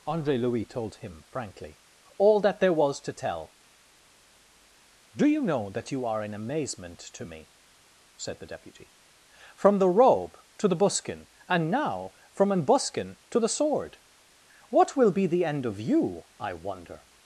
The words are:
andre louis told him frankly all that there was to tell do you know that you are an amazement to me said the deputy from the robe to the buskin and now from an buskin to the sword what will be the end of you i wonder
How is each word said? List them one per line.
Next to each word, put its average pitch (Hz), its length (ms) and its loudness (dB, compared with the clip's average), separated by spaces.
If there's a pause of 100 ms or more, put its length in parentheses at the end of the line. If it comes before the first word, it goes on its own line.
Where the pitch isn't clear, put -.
andre 151 300 -2
louis 120 280 -2
told 110 300 -8
him 87 340 -18
frankly 92 500 -14 (380)
all 208 220 6
that 190 200 0
there 185 140 4
was 147 280 2
to 131 120 -10
tell 85 420 -8 (1600)
do 180 120 2
you 302 140 2
know 139 280 0
that 113 220 -8
you 131 140 -4
are 110 160 -2
an 107 120 -8
amazement 107 680 -8 (140)
to - 120 -14
me 80 260 -18 (640)
said - 240 -12
the 98 60 -16
deputy - 500 -18 (600)
from 202 240 4
the 185 100 6
robe 175 480 4 (200)
to 214 100 0
the 180 80 4
buskin 92 520 -2 (200)
and 170 220 0
now 160 440 -4 (180)
from 196 200 2
an 185 120 0
buskin 98 540 0 (120)
to - 100 0
the 220 100 0
sword 247 500 -2 (680)
what 349 260 2
will 240 160 6
be 190 160 0
the 175 180 0
end 147 200 -4
of 104 140 -4
you 117 460 -2 (140)
i 104 140 -6
wonder 87 520 -12 (200)